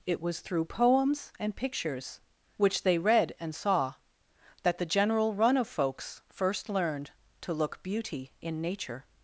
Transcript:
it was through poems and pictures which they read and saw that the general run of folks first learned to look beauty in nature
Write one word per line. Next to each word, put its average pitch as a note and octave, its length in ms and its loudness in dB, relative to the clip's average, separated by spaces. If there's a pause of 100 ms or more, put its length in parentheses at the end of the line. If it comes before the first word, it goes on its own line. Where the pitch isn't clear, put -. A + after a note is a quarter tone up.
it F3+ 160 -2
was E3+ 180 -4
through E3 260 -2
poems C4+ 760 2
and G#3+ 160 -4
pictures D#3 640 -6 (380)
which G3 260 2
they F3+ 140 4
read F#3+ 420 2
and D#3+ 140 -4
saw D3+ 420 0 (680)
that F3 140 2
the F3 80 0
general A3 480 2
run A#3 240 4
of A#3+ 100 0
folks - 640 -4
first - 400 -2
learned D#3+ 420 -2 (300)
to F3 120 -4
look D3+ 300 -2
beauty F#3 480 -6 (100)
in D#3+ 200 -4
nature E3 440 -6 (180)